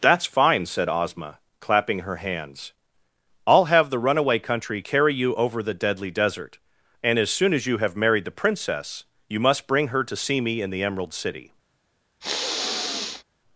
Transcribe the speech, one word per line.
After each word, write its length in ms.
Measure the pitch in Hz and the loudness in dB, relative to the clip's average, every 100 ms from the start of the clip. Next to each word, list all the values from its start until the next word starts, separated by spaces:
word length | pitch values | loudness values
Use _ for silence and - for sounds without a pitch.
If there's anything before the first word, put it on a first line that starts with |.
"That's 240 | 127 175 | 6 4
fine," 400 | - - 147 127 | 2 2 2 2
said 240 | 85 - 85 | -2 -2 -2
Ozma, 520 | 82 85 - 76 - _ _ | 0 -2 -4 -14 -14 _ _
clapping 400 | - 104 - 98 | 0 2 2 -6
her 180 | 87 85 | -6 -8
hands. 540 | 95 87 71 69 - _ _ _ _ _ _ _ | -6 -6 -8 -14 -18 _ _ _ _ _ _ _
"I'll 200 | - 160 | 6 6
have 260 | 160 165 143 | 8 4 4
the 80 | 127 | 0
Runaway 400 | 123 151 139 117 | 2 2 2 0
country 420 | - 120 - 104 | 0 -4 -2 -8
carry 360 | - 147 151 | 0 2 2
you 200 | 135 127 110 | 2 -2 0
over 260 | 120 117 | 0 0
the 100 | 107 | -4
Deadly 380 | 92 104 95 95 | -2 -2 -2 -4
Desert, 480 | 87 104 92 76 - _ _ _ _ | 0 0 0 -14 -18 _ _ _ _
and 140 | 120 117 | 0 2
as 140 | 104 | 0
soon 240 | - 190 | 2 2
as 100 | 156 | 2
you 140 | 123 113 | 0 0
have 180 | 107 95 | 0 2
married 280 | 110 107 | 2 2
the 140 | 87 - | -2 -2
Princess 680 | 208 208 - 76 - - - _ _ | -2 -2 -4 -6 -8 -14 -18 _ _
you 120 | 107 | 0
must 280 | 127 139 - | 2 0 0
bring 200 | 139 147 | 0 0
her 180 | 131 | -2
to 140 | 123 104 | -4 -6
see 240 | - 139 | -2 -2
me 200 | 117 113 | 0 -2
in 100 | 98 | -4
the 120 | 95 | -2
Emerald 300 | 101 92 87 | -2 -2 -6
City." 400 | - 98 73 62 _ _ _ _ _ _ _ 69 - 156 - 135 - - - - - _ _ _ | -6 -8 -8 -16 _ _ _ _ _ _ _ -6 -4 -4 -4 -4 -6 -6 -6 -8 -12 _ _ _